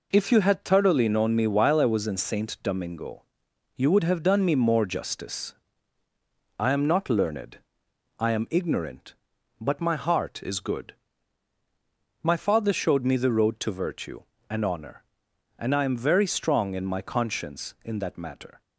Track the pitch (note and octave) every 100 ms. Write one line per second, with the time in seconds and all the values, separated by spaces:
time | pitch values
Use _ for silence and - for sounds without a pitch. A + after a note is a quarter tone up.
0 | _ G3+ - A#3 F#3 F#3+ - F#3+ G3 D3+
1 | A2+ A2 A2 A2+ A2 G2+ B2 D#3 B2+ A2
2 | G#2+ G2 - G#2 A2 - G#2 F#2+ F2 E2
3 | C#2+ G1+ _ _ _ _ _ - C3+ G3
4 | E3+ F3 D#3+ G3+ F#3 C#3+ A2+ A2+ G2+ F2
5 | - - C#2 - - _ _ _ _ _
6 | _ _ _ _ _ - A2+ C#3 D3 F3+
7 | - G#2+ F2 C#2+ A#1 - _ _ _ _
8 | _ _ A#2 A2 A#2 E3+ F3 A#2 D#2 C2
9 | - _ _ _ _ _ A#2 C#3+ E3+ D3+
10 | D3 E3 E2 - - G2 - D2+ - -
11 | _ _ _ _ _ _ _ _ _ _
12 | _ _ D#3+ E3+ - A3 G#3 F#3+ - C#3
13 | B2+ C3 B2+ A2 A2 - A2+ F#2 E2+ -
14 | - A#1+ _ _ _ A2 G#2 E2+ C#2+ -
15 | _ _ _ _ _ - B2 C#3+ C#3 A#2+
16 | B2+ F#3 G3+ - - C3+ G2 F#2+ F#2+ F#2+
17 | - B2 A#2 - D#2 C#2 - _ - G#2+
18 | F#2+ - E2 D2 - - _